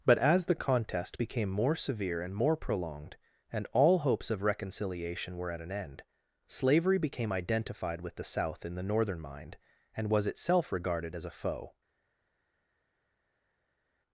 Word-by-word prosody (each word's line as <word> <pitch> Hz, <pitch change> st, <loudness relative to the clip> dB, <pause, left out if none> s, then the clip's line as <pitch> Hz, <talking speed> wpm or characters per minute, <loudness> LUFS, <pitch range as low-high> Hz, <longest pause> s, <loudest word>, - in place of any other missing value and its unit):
But 120 Hz, -, +8 dB
as 170 Hz, +5 st, +5 dB
the 175 Hz, -, +4 dB
contest 115 Hz, -, -1 dB
became 115 Hz, -3 st, -1 dB
more 110 Hz, +11 st, +2 dB
severe 100 Hz, -, -1 dB
and 90 Hz, +2 st, -6 dB
more 145 Hz, +11 st, +3 dB
prolonged, 80 Hz, -, -5 dB, 0.3 s
and -, -, -3 dB
all 155 Hz, +9 st, +7 dB
hopes 145 Hz, -5 st, +1 dB
of 110 Hz, -4 st, -2 dB
reconciliation 95 Hz, -4 st, -3 dB
were 90 Hz, 0 st, -4 dB
at 85 Hz, -1 st, -7 dB
an 85 Hz, +3 st, -10 dB
end, 95 Hz, -9 st, -7 dB, 0.4 s
slavery 165 Hz, +8 st, +4 dB
became 125 Hz, -, -2 dB
identified 95 Hz, -3 st, -2 dB
with 90 Hz, -1 st, -9 dB
the -, -, -7 dB
South -, -, -1 dB
in 85 Hz, +1 st, -6 dB
the 90 Hz, -, -5 dB
Northern 105 Hz, -2 st, 0 dB
mind, 75 Hz, -1 st, -12 dB, 0.4 s
and 110 Hz, -1 st, -3 dB
was 105 Hz, -1 st, +3 dB
itself 175 Hz, -1 st, +2 dB
regarded 85 Hz, -2 st, -2 dB
as -, -, -6 dB
a -, -, -8 dB
foe. -, -, -6 dB
105 Hz, 155 wpm, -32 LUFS, 90-130 Hz, 0.4 s, But